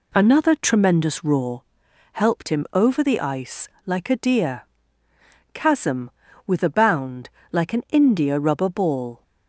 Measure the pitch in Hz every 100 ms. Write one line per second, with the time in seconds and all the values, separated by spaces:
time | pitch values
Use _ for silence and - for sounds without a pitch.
0 | _ 202 208 285 320 311 - 220 196 170
1 | 156 - 156 143 123 123 _ _ _ _
2 | _ - 214 - - 151 143 185 233 262
3 | 285 247 143 135 127 - - _ - 185
4 | - 254 254 254 156 127 _ _ _ _
5 | _ _ _ _ _ - 311 285 160 127
6 | 123 _ _ - - 180 170 180 220 156
7 | 131 127 120 _ _ 175 165 233 - 302
8 | 285 180 143 143 151 143 185 185 180 135
9 | 123 117 _ _